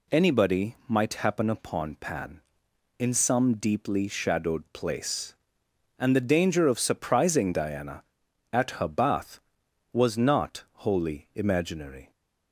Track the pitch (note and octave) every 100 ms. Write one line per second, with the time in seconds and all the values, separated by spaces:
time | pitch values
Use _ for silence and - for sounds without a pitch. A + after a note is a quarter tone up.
0 | _ D3+ F#3 A#2+ F#2+ F#2 G#2+ - - A2
1 | A2 - A2 - A2 A2 - F2 D#2 D2
2 | - E2 C2+ D#2+ _ _ _ _ _ _
3 | B2 A#2+ - B2 B2+ A2 G#2+ G#2 - G2+
4 | G2 - - E2 E2 D#2+ - - E2+ C2+
5 | - - - _ _ _ _ _ _ _
6 | C3 C3 B2 D3+ F#3 E3+ D#3 A#2 - B2+
7 | - B2 F3 D#3 F#2+ E2 D#2 D2 C#2+ C#2
8 | _ _ _ _ _ A#2 C3 - F2 D#2
9 | C3+ D#2+ - - _ _ _ _ _ A#2
10 | B2 G#2+ B2 C#3+ D2+ - - _ A2 F#2+
11 | E2 D2 _ - G2+ F2+ E2+ D#2+ C#2 C2+
12 | - _ _ _ _